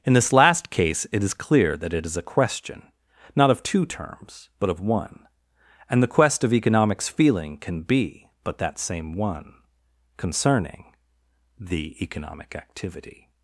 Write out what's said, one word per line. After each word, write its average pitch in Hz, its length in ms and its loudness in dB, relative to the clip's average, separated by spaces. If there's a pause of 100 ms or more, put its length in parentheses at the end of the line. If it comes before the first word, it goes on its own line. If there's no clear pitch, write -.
In 131 100 2
this 127 200 4
last 156 380 4
case, 82 400 0
it 104 120 0
is 98 120 -4
clear 87 420 2
that 85 160 -6
it 82 140 -4
is 82 120 -8
a 85 60 -6
question, - 600 -2 (520)
not 139 160 4
of 123 120 2
two 185 220 0
terms, - 640 -14 (100)
but 98 100 0
of 85 100 -4
one, 104 420 -2 (680)
and 127 140 4
the 123 40 2
quest 151 360 4
of 117 100 2
economics 110 560 2
feeling 87 480 2
can 85 240 -8
be 104 480 -2 (140)
but - 180 -6
that 78 180 -4
same 80 360 -8
one 87 420 -6 (600)
concerning - 760 -2 (680)
the 82 440 -6
economic 78 520 -12
activity. - 760 -14 (140)